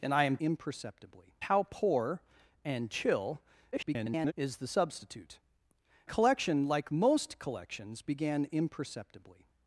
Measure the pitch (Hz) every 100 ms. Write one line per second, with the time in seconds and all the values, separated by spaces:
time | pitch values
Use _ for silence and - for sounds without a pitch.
0 | 135 143 143 135 156 160 - - 113 -
1 | 95 92 92 _ - 196 196 - 208 135
2 | 113 180 _ _ _ _ 147 127 117 -
3 | 254 135 101 151 _ - _ 269 - 135
4 | 110 160 151 - 139 120 127 202 170 -
5 | 104 117 85 - _ _ _ _ _ _
6 | - - 233 269 - 147 143 147 - 151
7 | 233 302 - - 147 107 87 - 104 113
8 | - 143 156 147 143 156 165 - 139 117
9 | 101 95 95 90 _ _